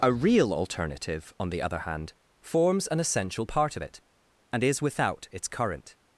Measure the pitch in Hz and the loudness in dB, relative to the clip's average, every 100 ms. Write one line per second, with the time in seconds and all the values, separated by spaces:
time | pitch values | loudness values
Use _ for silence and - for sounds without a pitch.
0 | 127 123 170 233 120 78 92 - 82 69 | 4 4 4 6 4 2 -2 -2 -4 -4
1 | - 80 - _ 92 85 85 85 82 78 | -6 -6 -6 _ -2 -2 -2 -4 -4 -6
2 | 78 _ _ _ - 160 175 190 - 160 | -8 _ _ _ -2 2 4 2 0 -2
3 | 165 117 92 - 110 151 151 - 76 - | 0 -2 -2 -4 -2 0 0 -2 -10 -14
4 | _ _ _ _ _ 120 127 139 147 - | _ _ _ _ _ 2 2 2 -2 0
5 | 117 82 - 92 - - 113 73 - _ | 0 -2 -10 -10 -8 -4 -4 -4 -10 _
6 | _ | _